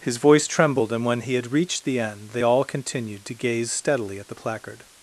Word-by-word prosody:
His 125 -2 -3
voice 150 +3 +7
trembled, 140 - +2
and 115 0 -2
when 120 0 0
he 125 +2 -3
had 125 -1 -3
reached 165 +5 0
the 130 -3 -1
end 105 -2 -6
they 120 +2 -3
all 120 +3 +4
continued 120 -8 -7
to 125 - -9
gaze 115 -1 -2
steadily 105 -9 -2
at - - -18
the - - -13
placard. - - -9
120 Hz, 225 wpm, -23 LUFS, 115-135 Hz, -, voice